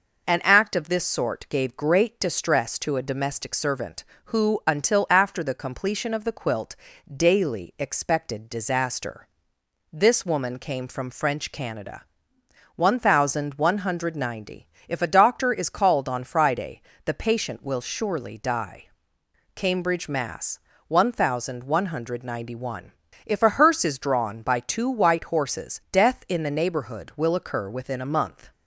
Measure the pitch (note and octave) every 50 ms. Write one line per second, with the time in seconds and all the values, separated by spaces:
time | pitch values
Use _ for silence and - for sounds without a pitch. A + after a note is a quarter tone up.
0 | _ _ _ _ _ - F3 F3 - E3+ G3 G#3 A3 - - F3 D3+ D#3+ F3+ F3+
1 | - - - - B2+ A#2 G2 - - _ - C#3 C3 B2 _ - D3 D3+ E3+ F#3+
2 | A3+ G#3+ _ _ - F3 - - - E3+ D#3 C3 A#2 - - - - D#3 C#3+ C3
3 | C3 C3+ C3 C3+ C#3 C#3 - - - - - - - D3 C#3 B2+ A2+ E2+ - -
4 | - _ - _ _ - - A3 G#3+ G#3+ G#3+ - _ - D3+ D3 C#3 - G#3+ G3+
5 | G3+ - F#3 F#3 G3 F#3+ - G3 D#3 C#3 C3 - - C3 B2+ - - G3 G#3+ -
6 | - A#3 A3 A3 G#3+ A3+ A3 - - D#3+ B2 A2 G#2 _ - _ - - - -
7 | _ - C#3 C3+ E3 E3+ F#3 G#3 F#3 D3 A2+ G2 F2 - _ - C#3 - - -
8 | - - E3 D#3+ _ - A#2 G#2 A2 A2+ - A#2 A2 - C3 B2+ C3 B2+ - -
9 | - - - - _ _ _ _ _ _ _ _ _ _ _ _ _ _ - D3+
10 | F3+ A3+ B3 - - F3+ D#3+ C#3+ C3 B2 B2 C3 - - C3+ C3 B2+ B2+ - -
11 | B2+ B2+ - - - D3 C#3+ D3+ - - - - C#3 A#2 A2 A2 G2 - - -
12 | _ _ _ _ _ _ _ _ _ _ _ _ _ _ _ - E3 F#3+ A#3+ A#3+
13 | - G#3+ E3+ D3 C#3+ C#3+ - D3+ D3 D3 C#3 C#3+ D3 E3+ G3+ G#3 F#3+ G3 F3 E3+
14 | E3+ E3+ D#3+ D3 C3 A#2+ A#2 A2 G#2 - - - _ _ _ _ _ - E3+ -
15 | F3 D#3+ C#3+ F#3+ G3+ A#3+ - - C4 B3 A#3 - - - - - G3+ F#3+ E3 C#3
16 | C3+ C#3 B2+ B2 B2+ - - E3 D#3 C#3+ B2+ A#2 F#2+ C2+ C#2 _ _ _ _ _
17 | _ - D3+ - - A3+ A3+ A3 - - A#2 - - C3+ C3+ B2 - - - -
18 | A3+ G3+ F3+ C#3+ A#2 G#2+ A2 A2 - B2+ A#2+ A#2+ G#2 F#2 D#2+ - - _ _ _
19 | _ _ _ _ _ _ _ _ _ _ _ - - F#3 F3+ F#3 E3+ F3+ F3+ E3+
20 | - - C#3+ C3+ A#2+ G#2+ D#2+ - - - - _ _ _ _ _ _ _ D#3 E3+
21 | G3+ A#3+ - - F#3 C#3 B2+ B2 - - G#2+ A#2+ A2+ C3+ D3 E3+ G3+ F3 E3 B2+
22 | A#2 A2 B2 A#2+ B2+ B2 A#2+ A#2 A#2 A2+ A#2+ A#2 B2 B2 A2+ F2+ - - _ _
23 | _ _ _ - _ - G#3+ - A3+ A3 - - D4 E4 D#4+ - - D#3+ C3+ -
24 | - C#3 C3+ B2 A#2 G#2 G#2+ A2+ A2 C3+ B2+ B2 - - - A3+ A#3+ C4 C4 A3
25 | G3 E3+ E3+ E3 - - E3 D#3 C#3+ C3 - - D#2+ - - - _ _ - G3
26 | G3+ B3 B3 - - - F#3 D#3+ D#3 D3 C#3+ D3+ E3 F3+ E3+ D#3 A#2 A#2+ B2 G2+
27 | E2 - - - D#3 E3 E3+ F3+ _ - - B2 G2+ G2 A2+ B2+ B2+ - C3+ B2
28 | C3 C3+ D#3 D#3 B2 F2+ - - - - _ _ _